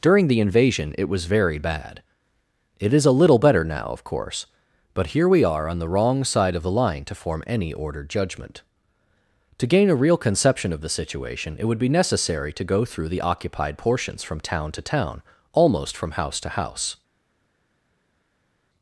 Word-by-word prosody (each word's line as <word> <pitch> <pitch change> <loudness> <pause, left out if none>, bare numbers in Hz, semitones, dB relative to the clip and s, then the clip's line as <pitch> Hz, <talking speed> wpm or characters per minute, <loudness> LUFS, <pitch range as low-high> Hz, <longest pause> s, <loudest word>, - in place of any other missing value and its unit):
"During 185 +3 +6
the 125 -4 +3
invasion 105 - +2
it - - -2
was 95 -3 -2
very 90 -5 +1
bad. 75 -2 -6 0.8
It 105 - -1
is 150 +1 +5
a 145 - +8
little 150 +6 +7
better 145 - +5
now, 80 -2 -6
of - - -9
course; - - -6 0.5
but - - -1
here 170 +5 +2
we 185 -2 +6
are 75 0 0
on 85 - -5
the 85 -1 -5
wrong 115 +9 +2
side 95 -7 +1
of 85 - -5
the 90 - -2
line 100 - 0
to - - -10
form 80 -2 -7
any 105 -9 -3
ordered 75 -1 -9
judgment. 95 -2 -6 1.0
To 125 - -1
gain 190 +6 +6
a 145 -6 +2
real 170 +4 +5
conception 110 - +2
of 75 - -9
the 80 - -9
situation 80 -1 -6
it 105 - -4
would 115 0 -1
be 125 - +1
necessary 145 - +1
to 95 - -7
go 95 +4 +1
through 80 -10 -6
the 90 +1 -4
occupied 85 0 -4
portions - - -2
from 80 - -8
town 75 0 -5
to - - -10
town, - - -3 0.3
almost - - +3
from - - -7
house - - -4
to - - -9
house. - - -4
95 Hz, 185 wpm, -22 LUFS, 80-130 Hz, 1.0 s, a